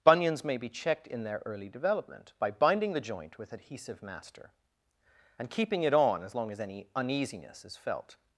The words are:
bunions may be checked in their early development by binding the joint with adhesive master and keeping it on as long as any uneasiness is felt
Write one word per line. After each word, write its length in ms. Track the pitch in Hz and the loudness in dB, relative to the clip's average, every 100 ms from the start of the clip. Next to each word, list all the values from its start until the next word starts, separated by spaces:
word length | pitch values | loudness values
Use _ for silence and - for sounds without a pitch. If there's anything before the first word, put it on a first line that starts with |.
bunions 400 | - 170 170 151 | 8 8 4 0
may 140 | 151 127 | -2 -2
be 120 | 120 | -4
checked 360 | - 165 151 | -4 -2 -2
in 180 | - 120 | -4 -6
their 200 | 107 104 | -4 -6
early 240 | - 101 98 | -6 -8 -10
development 640 | 120 175 208 - 67 - _ | -4 -2 -2 -4 -18 -18 _
by 100 | 107 | -2
binding 440 | 107 151 202 208 | 4 6 6 2
the 80 | 156 | -2
joint 360 | 113 95 78 - | -4 -8 -8 -12
with 160 | 104 | -12
adhesive 480 | 113 - 131 - 98 | -12 -12 -14 -10 -10
master 500 | 101 92 - - - _ _ _ _ _ _ _ _ - | -10 -12 -14 -18 -20 _ _ _ _ _ _ _ _ -10
and 120 | 123 | -6
keeping 320 | - 220 190 | -2 0 2
it 100 | 156 | 4
on 300 | 147 135 90 | 6 6 2
as 120 | 92 | -4
long 180 | 120 110 | -6 -6
as 80 | 104 | -6
any 260 | 101 98 - | -8 -8 -8
uneasiness 720 | 135 127 139 135 104 65 - | -4 -2 -2 -4 -6 -16 -18
is 120 | 92 - | -18 -10
felt 400 | - 73 - - _ | -6 -6 -8 -20 _